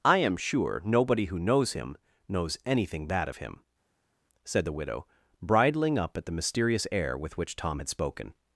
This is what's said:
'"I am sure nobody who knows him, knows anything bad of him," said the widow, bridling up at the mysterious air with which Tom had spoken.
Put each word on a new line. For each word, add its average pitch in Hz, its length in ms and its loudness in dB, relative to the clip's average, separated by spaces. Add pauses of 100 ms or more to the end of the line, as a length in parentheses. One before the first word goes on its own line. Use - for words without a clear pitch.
'"I 165 140 6
am 110 200 2
sure 73 460 -2
nobody 113 420 4
who 90 120 -4
knows 117 360 2
him, 64 220 -8 (320)
knows 87 380 -2
anything 92 420 -2
bad 85 220 -2
of 64 80 -8
him," 50 260 -12 (840)
said 85 220 0
the 80 80 -4
widow, 67 320 -6 (380)
bridling 139 560 4
up 82 180 -2
at 85 80 -6
the - 60 -8
mysterious 117 600 0
air 73 260 -2
with 76 200 -8
which - 200 -4
Tom 76 220 -4
had 73 120 -6
spoken. 65 440 -4 (220)